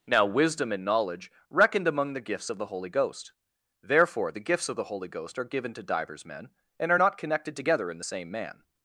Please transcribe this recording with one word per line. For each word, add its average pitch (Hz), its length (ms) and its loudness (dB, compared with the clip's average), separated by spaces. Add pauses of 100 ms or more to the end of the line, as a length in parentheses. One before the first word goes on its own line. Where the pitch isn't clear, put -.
Now 113 180 6
wisdom 139 460 2
and 95 120 -4
knowledge 98 480 0 (180)
reckoned 196 380 4
among 143 260 0
the 135 80 -8
gifts 101 280 -4
of 107 100 -4
the 104 80 -4
Holy 92 240 -6
Ghost. 123 440 -2 (480)
Therefore 117 500 4
the 107 80 -10
gifts 165 280 -2
of 120 80 -4
the 107 80 -4
Holy 95 240 -6
Ghost 85 300 -8
are 127 60 -4
given 120 300 -6
to 113 80 -12
divers 82 420 -4
men, 76 260 -14 (280)
and 165 120 -2
are 175 80 6
not 180 220 4
connected 151 380 -4
together 139 340 0
in 82 80 -10
the 87 60 -10
same 90 280 -8
man. 92 360 -10 (180)